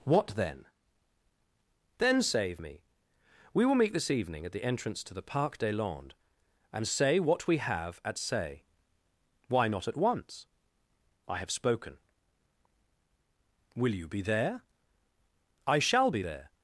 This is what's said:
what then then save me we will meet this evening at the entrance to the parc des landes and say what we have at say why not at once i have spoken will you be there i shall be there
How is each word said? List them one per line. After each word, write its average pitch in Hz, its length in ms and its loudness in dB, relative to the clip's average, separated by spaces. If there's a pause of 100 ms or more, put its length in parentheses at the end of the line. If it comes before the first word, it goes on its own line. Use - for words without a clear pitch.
what 170 320 4
then 80 300 -2 (1300)
then 254 240 6
save 92 400 0
me 76 240 -12 (720)
we 214 120 4
will 269 100 4
meet 226 180 4
this - 160 -2
evening 85 360 -2
at 90 80 -8
the 101 100 -6
entrance 120 400 -4
to - 100 -16
the 92 80 -8
parc 143 360 -4
des 107 160 -2
landes 82 420 -6 (560)
and 110 160 -6
say 143 320 2
what 170 280 0
we 170 100 4
have 98 480 -4
at - 120 -4
say 80 460 -4 (840)
why 123 180 4
not 101 200 -2
at 117 100 -4
once 180 500 -2 (800)
i 92 120 -6
have 92 120 -8
spoken - 480 -2 (1800)
will 120 180 2
you 85 140 -6
be 98 140 -4
there 113 420 -2 (1040)
i 151 120 4
shall 254 320 4
be 104 120 0
there 76 320 -6 (120)